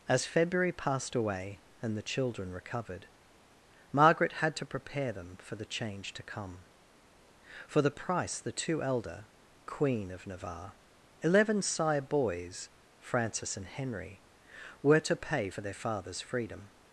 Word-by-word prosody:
As 130 0 +4
February 175 +2 +3
passed 135 -5 -2
away 100 -4 -2 0.2
and 110 -3 -3
the 105 - -5
children 115 -8 -2
recovered, 90 +1 -8 0.8
Margaret 160 +5 +8
had 155 0 +1
to - - -3
prepare 135 -1 -4
them 90 -1 -13
for - - -10
the 110 0 -9
change 100 -5 -6
to - - -10
come, 90 -3 -11 1.0
for 150 - +4
the 145 -1 +4
price 180 -2 -2
the - - -6
two 165 -2 -1
elder 125 -5 -3 0.4
QUEEN 120 -10 0
OF 90 +1 -13
NAVARRE. 95 -2 -10 0.5
Eleven/ 205 +5 +6
sire 155 -5 +2
boys, 90 -11 -2 0.3
Francis 115 -4 -1
and 95 -3 -9
Henry, 125 +4 -8 0.6
were 150 +2 +8
to 170 +1 +1
pay 100 -9 -2
for 95 +4 -8
their 100 -1 -6
father's 100 -6 -4
freedom. 100 -5 -6
120 Hz, 140 wpm, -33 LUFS, 100-150 Hz, 1.0 s, Margaret